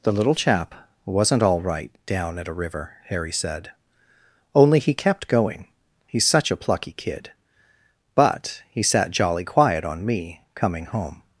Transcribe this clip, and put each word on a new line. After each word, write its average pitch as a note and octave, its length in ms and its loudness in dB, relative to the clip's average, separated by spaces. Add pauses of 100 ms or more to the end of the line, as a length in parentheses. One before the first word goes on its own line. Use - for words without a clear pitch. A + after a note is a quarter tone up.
"The A2 80 2
little G#2+ 240 2
chap F#2 380 0 (320)
wasn't G#2+ 380 2
all F2+ 180 2
right D#2 300 -6 (140)
down F2 340 -6
at E2+ 80 -10
a E2 60 -8
river," D#2+ 400 -8 (120)
Harry E2+ 260 -6
said. D#2+ 400 -6 (840)
"Only D3 240 8
he D3 140 0
kept - 340 -2
going; G#2 400 0 (380)
he's A2+ 200 -2
such - 240 2
a - 80 -2
plucky - 360 -4
kid. - 380 -10 (840)
But - 540 2
he A2 140 -4
sat G2 280 2
jolly F2+ 340 0
quiet F#2 400 2
on E2 200 -8
me F2+ 360 -6 (140)
coming E2+ 300 -2
home." G2 360 -8 (180)